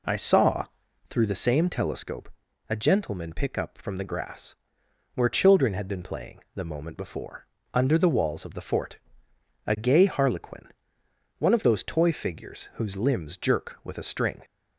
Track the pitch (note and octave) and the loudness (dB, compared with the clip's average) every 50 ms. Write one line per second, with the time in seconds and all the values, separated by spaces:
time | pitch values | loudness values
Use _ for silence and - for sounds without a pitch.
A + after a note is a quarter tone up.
0 | _ - G2+ G#2 - - - - A3+ C#3 E2+ - - _ _ _ _ _ _ _ | _ -2 -2 0 2 4 4 6 6 4 2 0 -6 _ _ _ _ _ _ _
1 | _ _ - A#2+ A2+ G2+ G2 - - B2 B2 D3 F3 F3+ - - G2 D#2 C2 - | _ _ 0 0 2 2 0 0 2 2 4 4 2 0 0 -2 -2 -2 -2 -4
2 | - - C#2+ B1 - - - _ _ _ _ _ _ _ G#2+ G#2+ - C#3+ F#3 G#3+ | -6 -8 -8 -10 -10 -14 -18 _ _ _ _ _ _ _ -6 0 2 2 2 2
3 | F#3+ - G#2 F2+ E2+ E2 - - C#3+ B2+ - G#2+ E2+ - _ - - A2 G2 F#2 | 0 -4 -6 -6 -6 -4 -2 -2 -2 0 -2 -4 -6 -6 _ -10 -8 -6 -4 -4
4 | G2 F2 F2+ - G1+ - - - - - - _ _ _ _ _ _ _ _ _ | -4 -4 -4 -6 -6 -8 -10 -14 -16 -16 -18 _ _ _ _ _ _ _ _ _
5 | _ _ _ C3 A#2+ A#2 - - - F#3+ G3 F3+ C#3+ A2 F#2+ G2 G2+ F#2+ G2 F#2 | _ _ _ 0 0 2 2 4 6 6 8 8 6 2 0 -2 -4 -4 -4 -6
6 | F2 - E2 B1+ A#1+ A1 - - _ _ _ G2+ F2+ E2 D2+ D2 D2 E2 D2+ - | -4 -6 -6 -8 -8 -12 -16 -20 _ _ _ -6 -6 -4 -6 -6 -8 -8 -8 -8
7 | F#2+ - - D#2 A#1+ - - - _ _ _ _ _ _ - B2+ C3 C3 D#3 E3 | -10 -8 -6 -8 -8 -8 -12 -16 _ _ _ _ _ _ 0 0 2 4 4 4
8 | F3+ F3 C#3+ G#2 E2 D#2 D2+ D#2+ - E2+ - F#2+ - - - F#2+ C#2+ - - - | 4 4 4 2 2 0 -2 -6 -10 -8 -10 -10 -4 0 0 0 0 -2 -14 -20
9 | _ _ - - _ _ _ _ _ _ _ _ _ - A2+ A2 A2 B2 C3+ E3+ | _ _ -20 -20 _ _ _ _ _ _ _ _ _ -4 -4 0 2 2 6 6
10 | F#3+ F#3 - - C3+ C3+ F#2+ E2+ - - - - - - - _ _ _ _ _ | 4 4 4 2 2 2 0 -2 -6 -12 -16 -16 -16 -20 -20 _ _ _ _ _
11 | _ _ _ _ _ _ _ _ C#3+ F3 A#3 G#3+ - C3 A2 F#2+ - - - D#3+ | _ _ _ _ _ _ _ _ 2 2 2 4 4 4 2 2 0 -2 0 2
12 | E3+ F3 D#3 - - F#2+ E2 - - - - - - - - - A#2 G2+ F#2+ F#2+ | 2 2 0 0 -4 -6 -6 -6 -14 -14 -14 -14 -16 -14 -6 -6 -4 -4 -2 0
13 | G#2+ C#3 C3 G2 D#2+ D2 - - - C3 B2 F2+ - - - _ _ - F#2+ - | 0 0 0 0 -4 -8 -8 -4 0 0 0 0 0 -8 -16 _ _ -10 -8 -8
14 | - - - - B2 G2 - - - _ _ _ _ _ _ | -8 -8 -4 -2 -2 -2 -4 -8 -20 _ _ _ _ _ _